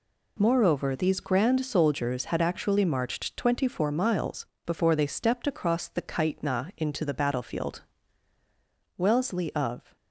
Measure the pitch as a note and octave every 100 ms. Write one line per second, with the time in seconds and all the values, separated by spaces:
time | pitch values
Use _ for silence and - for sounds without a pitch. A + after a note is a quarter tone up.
0 | _ _ _ - G#3 B3+ G3+ C#3+ C#3 C3
1 | F#3 F#3+ - F#3+ A3+ C4 B3+ F#3+ D#3 D3
2 | A#2+ B2+ - E3 E3 F3+ - G3+ F#3 C3
3 | B2+ - - - A#3+ B3 B3+ - D3 D3
4 | G#3+ F#3+ - - - _ - E3 E3 D#3
5 | D3 - A3+ B3 - - F3 E3+ - -
6 | - - D#3+ - D3 B2 D3+ - D#3 C#3+
7 | C#3+ C3+ C#3+ C3+ - - - - _ _
8 | _ _ _ _ _ _ _ _ _ -
9 | F#3 A#3+ B3+ F3+ E3+ D3+ B2 B2 _ _
10 | _